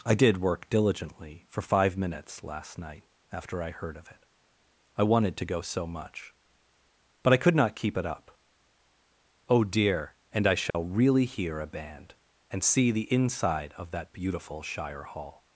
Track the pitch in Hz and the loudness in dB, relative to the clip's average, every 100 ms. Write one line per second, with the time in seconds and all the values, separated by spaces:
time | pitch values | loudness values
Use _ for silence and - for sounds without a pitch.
0 | 117 107 127 92 92 87 - 110 104 92 | 2 6 6 6 0 0 0 2 2 0
1 | 78 - 78 80 _ - - 98 95 92 | -8 -12 -16 -16 _ -10 0 4 4 0
2 | 92 76 - - 80 76 - - 80 76 | -4 -6 -12 -14 -10 -10 -12 -14 -12 -14
3 | _ _ _ 87 - 90 82 - 82 78 | _ _ _ -12 -6 -6 -6 -6 -10 -10
4 | - - _ _ _ _ _ _ _ - | -18 -20 _ _ _ _ _ _ _ 0
5 | 104 113 104 82 87 87 - - 85 82 | 4 4 2 -2 -4 -4 -4 -6 -6 -8
6 | 73 - - _ _ _ _ _ _ _ | -12 -16 -20 _ _ _ _ _ _ _
7 | _ _ 127 127 175 160 113 - 110 98 | _ _ 4 6 6 4 2 0 -4 -2
8 | 85 76 - _ _ _ _ _ _ _ | -6 -8 -12 _ _ _ _ _ _ _
9 | _ _ _ _ - 123 104 107 104 87 | _ _ _ _ 2 2 4 2 2 2
10 | 73 _ _ 110 101 92 - 85 85 101 | -4 _ _ 2 4 2 0 -4 -2 2
11 | 131 131 127 113 87 78 78 - 76 73 | 4 4 0 -2 -4 -4 -8 -10 -12 -16
12 | - - _ _ _ 95 - - 123 110 | -20 -20 _ _ _ -2 0 2 2 0
13 | 110 127 127 - 90 78 73 - 87 85 | 0 0 2 0 -2 -2 -6 -12 -10 -8
14 | 82 - 92 85 - 76 78 - 76 71 | -10 -6 -4 -4 -8 -12 -10 -8 -8 -10
15 | 73 76 71 - _ | -12 -12 -14 -16 _